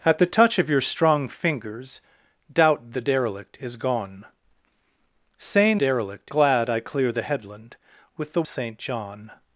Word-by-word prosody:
At 160 -1 +4
the 180 - +5
touch 230 +5 +4
of 180 - +1
your 140 -2 +3
strong 150 0 +2
fingers, 125 -4 -5 0.5
Doubt, 155 -8 +3
the 130 - -4
derelict, 120 -6 -2
is 120 -2 -7
gone; 110 -5 -4 1.1
Sane 205 +1 +4
derelict 125 - -2
glad 135 -5 +3
I 115 -1 0
clear 130 -3 -2
the 120 -1 -3
headland 110 -5 -8 0.4
With 150 -1 -8
the 170 - +1
Saint 115 -5 -5
John. 110 -4 -8
130 Hz, 145 wpm, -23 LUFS, 115-150 Hz, 1.1 s, the